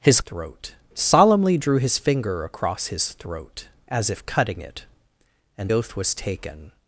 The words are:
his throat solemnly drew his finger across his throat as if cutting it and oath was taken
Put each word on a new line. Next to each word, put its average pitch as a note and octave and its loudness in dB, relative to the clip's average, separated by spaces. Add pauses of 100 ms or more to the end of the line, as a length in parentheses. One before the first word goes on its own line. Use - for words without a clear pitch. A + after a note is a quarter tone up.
his C#3 6
throat - -10 (220)
solemnly F#3+ 6
drew C#3+ 2
his B2+ 0
finger A2 -2
across - -4
his - -6
throat - -12 (200)
as A#2+ -2
if - -6
cutting A2 -2
it - -14 (720)
and G2+ -6
oath A2+ -2
was F#2+ -4
taken D#2 -8 (140)